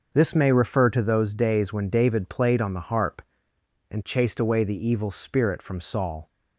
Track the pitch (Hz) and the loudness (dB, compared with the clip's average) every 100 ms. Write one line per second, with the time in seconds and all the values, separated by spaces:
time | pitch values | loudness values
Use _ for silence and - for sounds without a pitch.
0 | _ 143 160 160 139 127 120 139 123 123 | _ 2 2 4 4 4 4 4 4 2
1 | 107 110 107 104 113 107 98 107 98 117 | 0 0 0 0 0 2 0 -4 -2 2
2 | 123 110 92 - 123 120 104 92 - 113 | 2 0 -4 -2 0 2 -2 -6 -4 -2
3 | 95 - _ _ _ _ _ _ _ 107 | -2 -6 _ _ _ _ _ _ _ -10
4 | - 131 120 - 113 113 104 98 117 117 | -4 0 0 0 0 0 0 -2 -2 -2
5 | 104 - - 135 110 90 - 92 - 107 | -2 -6 -4 0 0 -2 -8 -10 -6 -6
6 | 92 78 - _ _ | -6 -8 -14 _ _